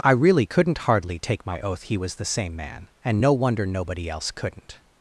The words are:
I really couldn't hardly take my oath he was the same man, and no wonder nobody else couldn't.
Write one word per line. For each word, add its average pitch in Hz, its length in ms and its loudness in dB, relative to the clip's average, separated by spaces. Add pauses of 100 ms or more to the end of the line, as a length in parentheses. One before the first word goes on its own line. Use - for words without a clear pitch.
I 135 80 6
really 135 360 6
couldn't 165 320 2
hardly 92 400 0
take - 260 -4
my 90 160 -6
oath 95 220 -6
he 110 140 -4
was 92 180 -6
the 101 100 -10
same 87 320 -4
man, 80 320 -12 (160)
and 107 180 0
no 135 140 6
wonder 120 320 0
nobody 90 440 -4
else 78 220 -8
couldn't. - 480 -10 (220)